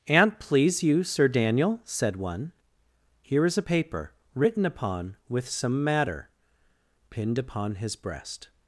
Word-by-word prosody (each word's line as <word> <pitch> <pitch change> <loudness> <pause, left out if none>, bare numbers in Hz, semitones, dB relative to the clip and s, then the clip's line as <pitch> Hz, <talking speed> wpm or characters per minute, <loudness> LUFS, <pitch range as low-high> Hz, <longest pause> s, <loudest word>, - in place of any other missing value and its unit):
"An't 205 +8 +6
please 165 +6 +3
you, 160 +3 +4
Sir 150 -5 +4
Daniel," 135 - +2
said 105 - -2
one, 95 - -7 0.7
"here 145 +4 +2
is 175 +2 +1
a - - +4
paper 160 - -2 0.2
written 210 - +2
upon 95 - -4
with 125 +1 -3
some 130 +2 -1
matter, 150 - 0 0.8
pinned 115 +3 -3
upon 105 -5 -5
his 110 0 -5
breast." - - -10
135 Hz, 140 wpm, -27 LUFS, 105-170 Hz, 0.8 s, An't